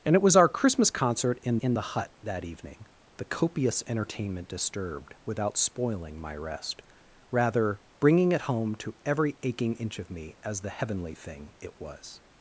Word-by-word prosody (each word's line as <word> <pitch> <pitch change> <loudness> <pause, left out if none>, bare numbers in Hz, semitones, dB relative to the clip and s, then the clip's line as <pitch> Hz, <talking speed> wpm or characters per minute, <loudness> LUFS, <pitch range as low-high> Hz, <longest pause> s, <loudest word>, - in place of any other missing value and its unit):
And 155 +3 +5
it 190 - +7
was 195 -1 +8
our 175 -3 +10
Christmas 260 -6 +5
concert 125 0 0
in 120 -2 +1
in 125 0 +1
the 110 - -1
hut - - -5
that 95 -5 -6
evening: 85 -2 -14 0.3
the - - -8
copious 150 -8 0
entertainment 105 -5 -5
disturbed 90 -5 -5
without 105 -1 -3
spoiling 100 - -1
my 75 -2 -10
rest, 75 - -7 0.5
rather 115 -4 +1 0.2
bringing 170 +5 +6
it 170 - +2
home 115 -5 -2
to 110 0 -10
every 145 0 +1
aching 120 -2 -2
inch 115 -3 -7
of - - -10
me 80 -4 -13
as 105 -2 -5
the 100 - -7
heavenly 90 -6 -6
thing 75 -3 -15
it - - -14
was. - - -14
115 Hz, 175 wpm, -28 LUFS, 95-135 Hz, 0.5 s, our